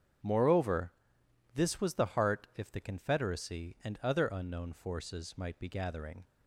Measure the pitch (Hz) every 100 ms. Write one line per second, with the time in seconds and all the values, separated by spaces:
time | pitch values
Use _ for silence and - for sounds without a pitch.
0 | _ _ 104 107 131 175 120 85 87 _
1 | _ _ _ _ _ 131 170 - 185 -
2 | 107 - 104 104 - - 101 101 - 95
3 | - 147 110 85 - 85 85 - 107 104
4 | 123 143 147 95 90 87 85 82 95 85
5 | - 87 82 - 87 - 90 98 90 80
6 | 78 90 92 _